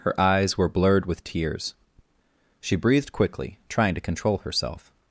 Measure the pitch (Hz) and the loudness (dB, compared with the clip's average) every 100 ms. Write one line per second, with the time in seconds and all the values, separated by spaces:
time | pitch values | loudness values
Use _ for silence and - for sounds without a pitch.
0 | - - 95 98 98 - 87 95 95 98 | -2 2 2 4 0 0 0 2 4 4
1 | 90 82 - 85 78 - - _ _ _ | 0 -6 -6 -4 -4 -4 -10 _ _ _
2 | _ _ _ _ _ _ - 90 113 139 | _ _ _ _ _ _ -4 0 2 2
3 | 139 - 98 - 65 - _ - 104 87 | 0 -2 -2 -2 -10 -12 _ 0 0 0
4 | - 82 110 98 - - - - _ _ | -4 -2 0 -2 -4 -6 -6 -10 _ _
5 | _ | _